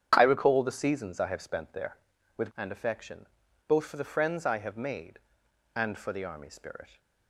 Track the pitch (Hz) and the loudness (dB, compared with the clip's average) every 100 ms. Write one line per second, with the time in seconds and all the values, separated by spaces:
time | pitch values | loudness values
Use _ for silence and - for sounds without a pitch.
0 | _ - 127 135 143 135 127 - 143 143 | _ 8 8 8 6 4 2 -2 -2 -2
1 | 101 87 92 90 - 85 78 - - - | -4 -4 -4 -4 -4 -6 -6 -8 -8 -10
2 | _ _ _ - 110 - 98 101 117 107 | _ _ _ -8 -8 -6 -8 -4 -4 -4
3 | - - - _ _ _ - 156 151 147 | -10 -16 -18 _ _ _ 2 2 2 -10
4 | 139 156 156 170 147 110 104 104 139 104 | -4 0 0 0 -2 -2 -4 -6 -6 -6
5 | 87 - _ _ _ _ _ 117 110 101 | -12 -20 _ _ _ _ _ -2 -2 -2
6 | - 98 92 78 73 - - - - _ | -6 -6 -6 -10 -16 -16 -14 -14 -18 _
7 | _ _ | _ _